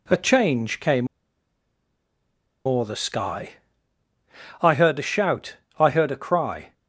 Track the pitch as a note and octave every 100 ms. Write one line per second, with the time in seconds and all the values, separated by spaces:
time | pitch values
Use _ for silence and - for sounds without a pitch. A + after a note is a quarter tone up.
0 | - F3+ - C4 G3+ B2 A2 - - C3
1 | B2 _ _ _ _ _ _ _ _ _
2 | _ _ _ _ _ _ C3+ B2+ G#2+ G#2
3 | - A#2 F#2+ E2+ - - _ _ _ _
4 | _ _ _ - - - E3+ C#3+ E3 C#3+
5 | - - F#3+ A#2+ - - _ - D#3 D3+
6 | D3+ C3 - F3 C3 D#2 - _